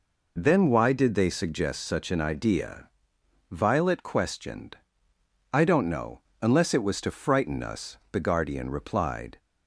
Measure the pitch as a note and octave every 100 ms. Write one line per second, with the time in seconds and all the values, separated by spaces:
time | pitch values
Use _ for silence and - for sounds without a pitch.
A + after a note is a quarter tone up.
0 | _ _ _ - F2+ F#3 F3 A#2 A#2+ C3
1 | C3 G2 F2+ - F2 D#2 D2+ C2+ - E2
2 | - F2 D#2 D2+ A#2 E2+ A1+ G1+ - _
3 | _ _ _ _ _ E2+ G#2 C#3 F3+ F3
4 | - A#2 F2+ - - G#1 A1 - _ _
5 | _ _ _ _ _ C3+ E3+ D#3+ F2 D2
6 | A1+ B1 _ _ A2+ B2+ E3+ D3 G2 -
7 | - - - C3+ B2 C2 A1+ A1 - -
8 | _ G#2 G2 E2+ D2+ C2+ B1+ C#2+ - G#2+
9 | D#2+ A1+ A#1 - _ _